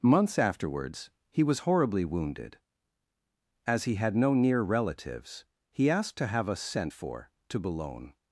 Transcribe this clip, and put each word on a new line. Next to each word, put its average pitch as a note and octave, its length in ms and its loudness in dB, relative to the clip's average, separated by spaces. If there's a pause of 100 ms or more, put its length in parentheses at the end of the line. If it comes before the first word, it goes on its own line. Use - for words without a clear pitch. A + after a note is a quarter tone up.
"Months F3+ 380 4
afterwards, C#2+ 720 -4 (180)
he D#3+ 140 2
was C#3+ 160 2
horribly B2 460 2
wounded. D2 520 -6 (1080)
As A#2 160 0
he A#2+ 120 0
had G#2 200 0
no C3+ 180 4
near B2+ 280 4
relatives, F2+ 840 -4 (260)
he C3+ 180 2
asked G3 280 -2
to C3+ 100 -4
have G#2 220 -2
us F#2+ 100 -2
sent - 340 -4
for, B1 400 -12 (160)
to - 100 -4
Boulogne. D2+ 560 -6 (180)